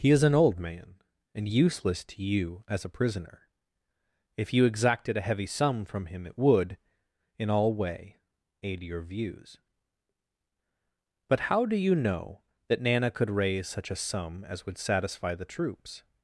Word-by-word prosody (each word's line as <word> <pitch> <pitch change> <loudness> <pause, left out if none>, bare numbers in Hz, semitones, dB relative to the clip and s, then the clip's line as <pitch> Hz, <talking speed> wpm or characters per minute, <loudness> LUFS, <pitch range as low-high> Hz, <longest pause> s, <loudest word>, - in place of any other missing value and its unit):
He 135 - +5
is 145 0 +8
an 150 -1 +7
old 150 - +6
man, 90 +2 -10 0.4
and 105 0 -4
useless 105 - +2
to 95 - -12
you 95 -1 -2
as 100 -2 -3
a - - -8
prisoner. 105 -5 -4 0.9
If 110 +3 -4
you 125 0 +7
exacted 120 0 +3
a - - -1
heavy 100 -1 -2
sum 130 -2 0
from 100 -1 -7
him 90 +1 -11
it 80 - -16
would, 95 -9 +4 0.6
in 110 -1 -3
all 105 +1 +3
way, 90 -6 -6 0.5
aid 95 -2 -6
your 85 -1 -8
views." 100 +6 -8 1.7
"But 130 -2 +3
how 220 +4 +4
do 220 -1 0
you 190 -2 +4
know 100 - -2 0.3
that - - +3
Nana 120 -1 +3
could 115 -1 -1
raise 95 -2 0
such - - -7
a - - -4
sum 90 +3 -5
as 90 0 -10
would 95 -2 -9
satisfy 95 -3 -2
the 95 - -10
troops?" - - -7
105 Hz, 165 wpm, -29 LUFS, 90-120 Hz, 1.7 s, is